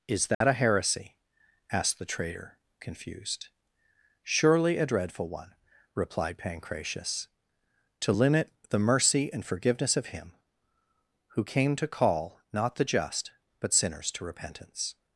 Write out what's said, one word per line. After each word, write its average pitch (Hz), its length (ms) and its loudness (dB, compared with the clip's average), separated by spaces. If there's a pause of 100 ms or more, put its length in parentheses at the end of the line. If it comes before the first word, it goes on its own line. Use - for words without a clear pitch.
Is 101 200 0
that 113 200 2
a 135 60 6
heresy?" 110 640 2 (540)
asked - 280 0
the 90 60 -8
traitor, 87 540 -6 (200)
confused." - 720 -10 (760)
Surely 165 540 4
a 156 80 2
dreadful 92 420 -2
one," - 280 -12 (380)
replied 85 440 -2
Pancratius," - 880 -8 (720)
to - 120 2
limit 139 420 4 (180)
the 110 80 2
mercy 127 540 4
and 104 140 -6
forgiveness 120 500 0
of 139 120 -2
Him, 82 260 -12 (960)
who 110 140 -2
came 139 340 2
to 156 100 -2
call 85 540 0 (120)
not 110 220 -2
the 143 100 0
just, - 480 -2 (280)
but 104 120 -2
sinners - 400 0
to - 120 -10
repentance. - 720 -10 (180)